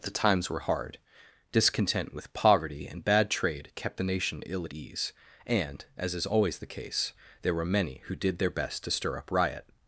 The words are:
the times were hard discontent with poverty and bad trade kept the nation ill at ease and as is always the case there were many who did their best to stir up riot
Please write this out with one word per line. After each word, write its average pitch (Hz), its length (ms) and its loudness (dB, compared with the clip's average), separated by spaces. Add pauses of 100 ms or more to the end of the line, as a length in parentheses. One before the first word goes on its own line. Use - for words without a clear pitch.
the 101 100 -4
times 95 380 2
were 80 120 -2
hard 71 360 -2 (540)
discontent 107 600 2
with - 220 -12
poverty 82 540 4
and 85 180 -10
bad 104 240 6
trade 76 460 -2
kept - 240 -6
the 95 60 -2
nation 92 420 -2
ill 90 200 -4
at 78 120 -8
ease - 400 -8 (340)
and 76 380 -2 (120)
as 90 200 -4
is 85 100 -2
always 104 320 2
the - 80 -10
case - 460 -6 (300)
there 90 120 2
were 82 120 0
many 90 400 0
who 92 100 -6
did 92 240 0
their 92 100 2
best - 340 -4
to - 60 -6
stir - 280 -2
up - 120 -12
riot 90 360 2 (220)